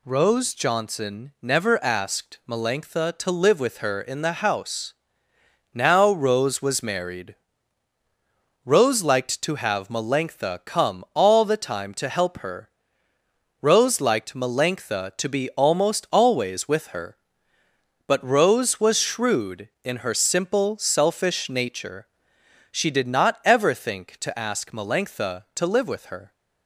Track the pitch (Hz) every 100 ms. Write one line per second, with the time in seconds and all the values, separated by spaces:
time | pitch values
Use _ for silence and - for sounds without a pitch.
0 | 127 131 180 240 240 - 135 117 110 -
1 | 104 101 135 _ 120 147 208 233 131 110
2 | 98 - - - - 117 113 139 - 165
3 | 165 - - 180 190 180 120 - 107 101
4 | 110 135 160 170 208 127 - - - _
5 | _ _ _ _ _ _ _ 117 139 180
6 | 208 185 135 127 135 127 139 131 113 95
7 | 90 90 90 - _ _ _ _ _ _
8 | _ _ _ _ _ _ 123 160 262 247
9 | 156 131 - - - 143 117 101 98 113
10 | 110 143 165 - 101 90 - 175 127 92
11 | - 151 196 226 208 214 - 104 98 101
12 | 139 170 180 - 95 90 110 _ _ _
13 | _ _ _ _ _ _ 139 196 254 -
14 | 131 110 - 131 127 123 165 185 - 98
15 | 95 - 143 135 131 - 139 175 208 214
16 | - 180 247 175 95 92 - 151 - 90
17 | 87 _ _ _ _ _ _ _ _ _
18 | - 139 127 139 175 233 254 - 214 220
19 | - - 247 165 101 90 104 _ 127 123
20 | 123 110 - 180 185 202 147 107 - -
21 | 151 - 185 - - 127 123 - 98 95
22 | - _ _ _ _ _ _ - 165 139
23 | 123 127 202 - 190 240 196 123 - 98
24 | 87 - - 117 110 101 - 113 101 156
25 | 196 - 101 90 _ - 175 226 208 101
26 | - 92 98 _ _ _